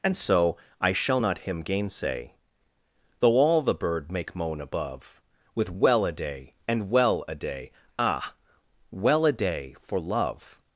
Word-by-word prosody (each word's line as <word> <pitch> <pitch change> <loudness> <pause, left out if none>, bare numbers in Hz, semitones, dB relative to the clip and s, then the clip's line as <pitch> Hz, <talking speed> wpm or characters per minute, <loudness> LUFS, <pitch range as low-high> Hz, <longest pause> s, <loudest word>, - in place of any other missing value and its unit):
And 190 -1 +2
so 85 - +4 0.2
I 95 0 +3
shall 130 +7 +2
not 105 -7 0
him 85 -4 -6
gainsay, 100 +3 -3 0.9
Though 120 0 +6
all 155 +4 +6
the 145 - +2
bird 85 -1 -3
make 90 -1 -5
moan 80 -4 -4
above, 70 - -7 0.4
With - - 0
well - - +4
a - - -1
day 65 -2 -8
and 115 -4 -1
well 125 +1 +4
a - - -6
day, 65 - -7 0.3
Ah! - - -1 0.6
well 150 +11 +3
a 155 - +6
day 90 - -3
for - - -1
love. - - -4
95 Hz, 155 wpm, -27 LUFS, 85-125 Hz, 0.9 s, Though